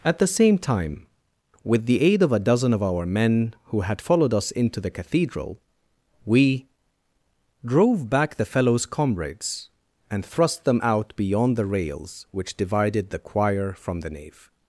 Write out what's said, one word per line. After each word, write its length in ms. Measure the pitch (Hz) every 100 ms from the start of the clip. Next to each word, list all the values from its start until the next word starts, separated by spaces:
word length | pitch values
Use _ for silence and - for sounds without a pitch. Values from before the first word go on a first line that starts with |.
At 140 | 160 160
the 100 | 190
same 300 | - 220 202
time, 480 | - 107 80 73 - _ _ _ _ _
with 220 | - 117
the 160 | 113 123
aid 220 | 160 208
of 80 | 143
a 80 | 110
dozen 340 | 101 120 127
of 80 | 110
our 240 | 101 87
men 480 | 87 101 113 113 113 -
who 160 | _ 107
had 200 | 92 104
followed 340 | - 175 139
us 200 | 110 -
into 260 | - 120 110
the 120 | 92
Cathedral, 680 | - - 175 160 - 69 101 _ _ _ _ _ _
we 440 | 101 120 139 135 - _ _ _ _ _ _ _ _ _
drove 460 | 120 139 226 220 117
back 260 | 135 151 -
the 80 |
fellow's 400 | 110 135 123 117
comrades, 840 | - - 143 92 76 - - - - _ _ _ _
and 140 | 101
thrust 420 | - - 165 - -
them 160 | 120
out 320 | 117 107 107 -
beyond 400 | 98 101 123 113
the 80 |
rails 600 | 98 98 80 73 - - -
which 260 | 95 90 -
divided 520 | 95 104 107 107 95
the 100 | -
choir 540 | - 104 104 101 98
from 280 | 92 - 87
the 100 | 82
nave. 400 | 76 76 _ _ _